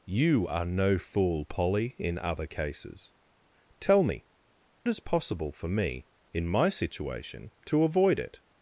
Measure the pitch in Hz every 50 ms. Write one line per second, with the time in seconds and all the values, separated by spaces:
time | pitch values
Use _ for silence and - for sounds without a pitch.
0 | _ 95 90 101 147 170 156 117 87 - 76 85 87 87 90 95 95 98 98 87
1 | - - - 101 95 90 82 78 76 _ - - 87 90 98 104 113 123 - -
2 | - 87 85 85 - 87 82 78 80 76 - - 78 73 71 - - - - -
3 | - - _ _ _ _ _ _ _ _ _ _ _ _ _ _ - - 196 202
4 | 175 110 71 - _ _ _ _ _ _ _ _ _ _ _ _ _ 240 220 -
5 | _ - - 165 - - 107 80 80 73 71 - - 82 95 107 98 73 64 65
6 | - _ _ _ _ _ - 85 85 85 90 110 151 190 - - - 80 - -
7 | 76 69 62 58 - - - 57 52 - _ _ _ - 151 151 160 160 160 185
8 | 190 196 165 - 120 - - - _ _ _ _